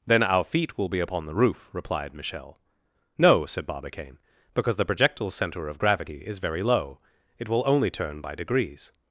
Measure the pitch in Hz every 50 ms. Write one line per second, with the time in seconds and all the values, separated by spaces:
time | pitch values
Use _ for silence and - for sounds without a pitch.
0 | _ - 117 113 113 95 95 92 87 - - 165 165 - - - 101 87 90 92
1 | 85 82 92 85 78 78 78 98 123 113 90 - - _ - 90 - - 85 76
2 | 73 71 69 73 71 - - 76 67 69 - _ _ _ _ _ _ _ _ _
3 | _ _ _ - 165 180 135 87 76 71 - - 73 - 76 71 69 71 - -
4 | 76 67 65 _ _ _ _ _ _ _ _ - - 120 104 95 98 - 101 82
5 | 131 143 - - 110 95 - - 101 87 - 90 80 76 76 76 104 104 101 87
6 | 82 82 78 69 - 107 104 92 95 85 80 87 98 117 123 104 73 71 67 _
7 | _ _ _ _ _ _ _ _ 120 104 113 117 127 139 139 147 120 92 - -
8 | 87 76 73 76 73 73 73 - 87 - 120 135 110 71 73 - - - _ _
9 | _ _